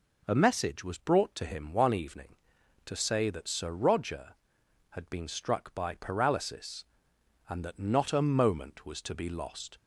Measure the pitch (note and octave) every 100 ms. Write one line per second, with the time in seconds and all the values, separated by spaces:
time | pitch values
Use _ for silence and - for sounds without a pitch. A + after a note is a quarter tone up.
0 | _ _ - G#2+ A3 - E2+ D2 F2+ F2
1 | - F3+ G#3+ - E2 D2+ D#2 F#2 B2+ G2+
2 | C#2+ C#2+ C#2+ - _ _ _ _ - F#2+
3 | - A2 A2 F2 - - E2+ E2+ C#3+ A3
4 | - C#2+ B1+ - _ _ _ _ _ -
5 | E2+ F2+ D#2+ - - A2+ - - F2 -
6 | - F#2+ C3 B2+ - - - - - _
7 | _ _ _ _ - F2 E2+ F#2+ G2+ C3
8 | C#3 D3 D3 C3 A#2+ D#2+ C#2 - D2+ D#2
9 | - D#2 E2+ E2+ C#2 - - -